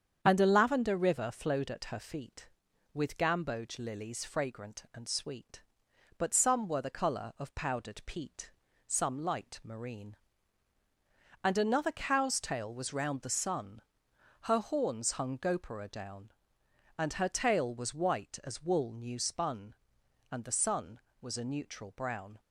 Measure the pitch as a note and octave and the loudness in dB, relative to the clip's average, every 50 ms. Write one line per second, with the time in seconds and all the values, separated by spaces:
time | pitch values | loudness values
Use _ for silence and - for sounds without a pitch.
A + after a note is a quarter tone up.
0 | _ _ _ _ _ G3 F#3+ F#3+ G3 F#3+ G3 G#3 A3 B3 C#4+ C4 A#3 A3 G3 F3+ | _ _ _ _ _ 6 8 8 8 8 8 8 8 6 4 2 2 2 2 4
1 | F3+ F#3 E3 - A2 A#2 - - - D#3+ C#3 C#3 C#3 - B2 - - - B2 A2 | 4 4 4 2 -2 -4 -6 -4 -2 0 0 0 0 -4 -6 -8 -6 -8 -8 -8
2 | - - - D#3 B2 - _ - - - _ _ _ _ _ _ _ _ _ D3 | -8 -8 -8 -8 -8 -10 _ -20 -20 -20 _ _ _ _ _ _ _ _ _ -2
3 | D3+ C#3+ - - E3+ D#3+ E3+ F3 E3 C3+ A#2 A2+ A#2 - - - A#2+ A2+ G#2+ G#2 | -2 -2 2 2 4 4 4 2 0 -2 -4 -4 -6 -8 -8 -6 -6 -6 -4 -6
4 | G#2+ A2+ A#2+ - - - - D#3+ C#3+ C3 - - G#2 G#2+ A2 - - _ - A#2 | -6 -6 -6 -8 -8 -4 -2 -2 -2 -2 -4 -8 -12 -12 -12 -16 -18 _ -14 -12
5 | A#2 - - - - D3+ C#3 A2+ - _ - - _ _ _ _ _ _ _ _ | -6 -4 -4 -4 -4 -6 -8 -10 -12 _ -20 -20 _ _ _ _ _ _ _ _
6 | _ _ - _ E3+ - - - - B3+ B3+ B3 A3+ F3 D#3 C#3 C3 C3+ - - | _ _ -4 _ 0 4 4 6 6 6 4 4 2 0 0 0 0 -2 -2 2
7 | G3 E3 B2+ G#2 G#2+ A2+ - - C#3 - _ - E3 C#3 B2+ A#2+ - A2 G#2 - | 2 2 2 0 -4 -8 -6 -8 -8 -8 _ -4 -2 0 0 0 -2 -6 -12 -10
8 | - - - F3+ C#3+ - _ - - - _ _ _ _ _ _ _ - - - | -10 -8 -6 -6 -6 -6 _ -14 -14 -14 _ _ _ _ _ _ _ -2 0 2
9 | E3+ C#3 B2+ C#3 D#3 F3+ D#3+ A#2 - _ - - - A2 A2+ A2 A#2+ B2 A#2+ G#2 | 2 2 0 0 -2 0 -2 -2 -4 _ -16 -14 -12 -12 -10 -8 -6 -8 -8 -8
10 | G2+ G#2 A2 _ _ _ _ _ _ _ _ _ _ _ _ _ _ _ _ _ | -10 -14 -14 _ _ _ _ _ _ _ _ _ _ _ _ _ _ _ _ _
11 | _ _ _ _ _ - - _ - F#3+ F#3 G#3 G#3+ A3 A#3 D4 D4+ D#4+ D4+ - | _ _ _ _ _ -20 -20 _ 0 2 4 4 4 4 4 2 2 0 -4 -4
12 | - - C4+ C4+ C4+ C4+ B3 - - - C#3 A#2+ G#2+ G#2+ A#2 B2 C3 - C#3+ C#3 | 0 2 2 2 2 2 0 -2 -2 -2 -2 -2 -2 -4 -6 -6 -6 -4 -2 -2
13 | C#3 D3 C#3+ C3 - B2+ - - - G3 F#3 D3 G#2 G2 G2+ A2+ _ _ _ _ | 0 0 -2 -2 -2 -2 -2 -2 0 0 -2 -2 -4 -8 -14 -18 _ _ _ _
14 | _ _ _ _ _ - _ _ - - A3+ A#3 A3 - D4+ D4+ B3+ D3+ A#2+ A2 | _ _ _ _ _ -20 _ _ 2 2 2 2 2 0 0 2 2 2 0 0
15 | A#2+ - - - C3+ C3 C3+ C3 - F3+ F3+ F3+ - - A#2 G#2 G#2 G2+ - A2 | -2 -2 -2 0 -2 -2 -2 0 0 0 0 0 -2 -8 -8 -8 -8 -8 -8 -8
16 | G2 G2 G2 G2 G2 A2 _ _ _ _ _ _ _ _ _ _ _ _ _ - | -8 -8 -8 -12 -14 -18 _ _ _ _ _ _ _ _ _ _ _ _ _ -2
17 | D#3+ D3+ - - F#3 F3+ - - - B3 A3 F3 C3 A#2+ A#2+ A#2+ B2 - C3+ D3+ | -2 -2 2 2 0 2 2 2 4 6 6 6 4 2 -2 -4 -6 -6 -2 0
18 | F3 F#3 D3+ A2 G2 _ - - - C#3 A#2+ - D3 E3 F3+ E3 C3 A#2 A2 A#2 | 2 2 2 0 -2 _ -14 -10 -8 -8 -10 -6 0 2 2 2 2 0 -6 -8
19 | A#2 A#2+ B2 A#2+ - - - - E3+ D#3 B2+ G#2 G2 G#2+ A#2+ _ _ _ _ _ | -6 -6 -4 -2 -4 -2 0 0 0 0 -2 -4 -10 -16 -20 _ _ _ _ _
20 | _ _ _ _ _ _ - B2 A2 - - - - A3+ G#3 D3+ F#2+ E2 A2 B2 | _ _ _ _ _ _ -8 -8 -4 -2 0 0 2 2 0 -2 -4 -8 -16 -18
21 | _ _ _ _ - B2 A2+ B2 A#2 B2 C#3+ D3 - _ - - A2 G2 - - | _ _ _ _ -8 -6 -6 -4 -2 -2 -2 -4 -4 _ -10 -12 -12 -14 -8 -4
22 | C3 B2 A#2+ G2+ F#2+ G2+ G#2+ G#2+ _ _ | -4 -2 -2 -4 -6 -10 -16 -18 _ _